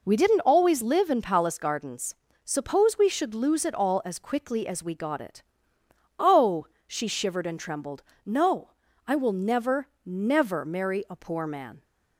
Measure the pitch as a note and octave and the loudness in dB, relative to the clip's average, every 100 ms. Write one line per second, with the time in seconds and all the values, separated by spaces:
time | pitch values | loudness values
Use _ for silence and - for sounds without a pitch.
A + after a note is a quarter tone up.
0 | - G#3+ G4 G4+ - D#4+ F4+ D4 A3 E4 | 0 2 4 4 6 6 6 2 2 0
1 | F4+ B3 F3+ F#3 E3+ - D3+ D3 C#3+ A#2+ | 2 -2 2 2 2 -2 -4 -4 -6 -10
2 | - - _ _ - C#4 - F#4 A4 - | -12 -12 _ _ -6 -6 0 4 4 4
3 | G4+ - C4+ A3 C4+ D#4 E4+ - G3 F#3 | 2 2 -6 -2 0 0 -2 -2 0 0
4 | F3+ E3+ - C#4+ - A3+ - F3+ E3+ D#3+ | -4 -12 -6 -6 -4 -6 -4 -8 -8 -8
5 | D#3+ D3 A#2 - _ _ _ _ _ _ | -6 -8 -10 -18 _ _ _ _ _ _
6 | _ - F4 F4+ A3+ E3 - _ _ - | _ 2 6 6 6 0 -8 _ _ -6
7 | A3 - G3+ F3+ E3+ E3 - D3+ C#3+ C#3 | -6 -2 -2 -2 -6 -8 -8 -8 -8 -14
8 | _ _ - A#3+ F4+ D#4+ - _ _ _ | _ _ -4 2 2 0 -6 _ _ _
9 | - C#4+ B3+ F#3+ G3 A#3+ A#3 C4+ C4+ _ | -4 0 0 0 0 0 0 -2 -4 _
10 | F#3 F#3 G#3 D4+ A#3+ E3+ C#3+ F3+ F#3+ F#3+ | -10 -4 0 2 0 -4 -4 -4 -4 -4
11 | - F3+ - E3 D#3+ C#3+ B2+ - _ _ | -6 -14 -8 -6 -6 -8 -12 -18 _ _
12 | _ | _